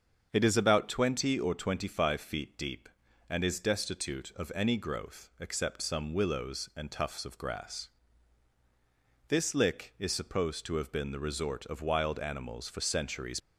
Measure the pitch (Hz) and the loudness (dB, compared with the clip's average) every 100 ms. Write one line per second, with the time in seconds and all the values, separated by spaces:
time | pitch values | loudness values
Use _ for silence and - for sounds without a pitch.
0 | _ _ _ 110 113 110 107 107 - - | _ _ _ 4 6 6 8 6 4 0
1 | 127 127 139 135 90 - - 92 98 - | 2 2 0 2 0 0 0 -2 -2 2
2 | 78 76 - 78 67 - 71 60 - _ | 2 2 -2 -6 -6 -6 -6 -6 -14 _
3 | _ _ _ 87 90 87 107 101 - 92 | _ _ _ 0 2 2 0 0 -2 -4
4 | - 67 - - 82 92 110 117 92 62 | -4 -4 -8 -10 -6 0 2 0 -2 -4
5 | - - - _ 85 - 82 - - 78 | -6 -16 -20 _ -6 -2 -2 -2 -2 -2
6 | 76 85 98 71 62 65 - - 73 - | 0 2 2 0 -4 -6 -8 -8 -10 -2
7 | 73 - 69 - 67 55 - - - _ | -2 -2 -12 -8 -6 -6 -8 -12 -12 _
8 | _ _ _ _ _ _ _ _ _ _ | _ _ _ _ _ _ _ _ _ _
9 | _ _ _ 156 - 147 98 - - - | _ _ _ 0 2 4 4 2 -14 -6
10 | 92 - 87 98 85 - - 80 71 78 | -2 -2 0 0 0 -2 -2 -2 0 -2
11 | 69 69 73 71 76 67 - 78 78 80 | -2 -2 -4 -2 -2 -4 -8 -4 2 2
12 | 78 76 73 69 62 58 - - - 87 | 2 0 -4 -6 -8 -10 -10 -4 -2 -2
13 | 71 - 62 62 _ | -2 -6 -6 -8 _